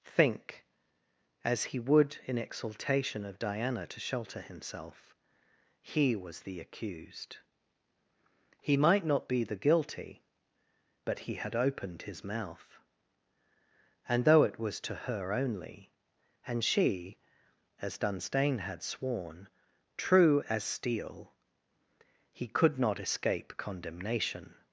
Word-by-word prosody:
Think - - +2 0.8
as 120 -2 +1
he 130 - -4
would 145 +4 +5
in 130 -1 -2
exaltation 115 +1 -2
of 100 -1 -11
Diana 115 +3 -2
to - - -11
shelter 115 -7 -5
himself, - - -12 0.7
he 140 -6 +2
was 90 -4 -9
the 95 -2 -8
accused. 90 0 -10 1.2
He 145 -1 +3
might 170 +6 +6
not 145 -3 +1
be 125 -2 +1
the 110 - -5
guilty, 150 - +1 0.8
but - - -3
he - - -6
had - - -5
opened 115 - -1
his - - -10
mouth; 100 -4 -7 1.3
and 120 0 +2
though 155 0 +10
it - - -1
was 110 -5 -3
to - - -4
her 100 -5 -4
only, 120 -9 -4 0.6
and 120 -2 -2
she, 95 -3 +2 0.6
as - - -5
Dunstane 125 +8 0
had 95 0 -7
sworn, 95 -8 -5 0.5
true 165 -6 +7
as 110 -2 -1
steel, 120 0 -4 1.0
he 125 - -6
could 150 +5 +4
not 115 -6 +1
escape - - -1
condemnation. 95 +3 -4
115 Hz, 115 wpm, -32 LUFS, 100-135 Hz, 1.3 s, though